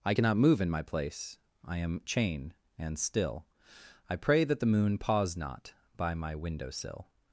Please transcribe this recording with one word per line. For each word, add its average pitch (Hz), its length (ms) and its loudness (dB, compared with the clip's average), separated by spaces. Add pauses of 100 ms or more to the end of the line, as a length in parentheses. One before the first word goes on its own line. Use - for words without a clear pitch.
I 101 100 2
cannot 110 260 4
move 131 240 6
in 87 100 2
my 78 120 0
place, - 560 -6 (260)
I 87 140 -4
am 85 260 -2
chain 80 480 -2 (240)
and 78 220 -6
still; 76 460 -2 (640)
I 90 60 -2
pray 156 300 2
that 143 160 0
the - 40 0
moon 104 340 4
pause 101 360 0
not 71 380 -10 (240)
By 85 180 -2
my 80 200 -6
window 78 360 -6
sill. - 360 -12 (260)